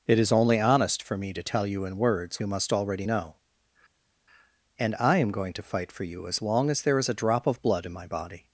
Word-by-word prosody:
It 115 - +6
is 110 -2 +4
only 115 0 +5
honest 130 +6 +4
for 105 - -5
me 100 0 -6
to 85 -2 -8
tell 100 - -1
you 100 -1 -4
in 95 0 -8
words 100 -6 0
you 105 - -4
must 100 -1 -1
already 100 -1 -1
know. 100 -7 -3 1.4
And - - 0
I - - +5
am 100 - +2
going 95 -2 -5
to - - -8
fight 90 -2 -5
for 95 - -8
you 90 +1 -10
as 90 - -1
long 115 +7 +1
as 145 - 0
there 140 -2 +3
is 130 - +1
a 120 - 0
drop 115 +5 0
of 130 -3 0
blood 100 -8 +1
in 90 - -10
my 90 -1 -12
body. - - -8
100 Hz, 245 wpm, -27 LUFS, 95-115 Hz, 1.4 s, It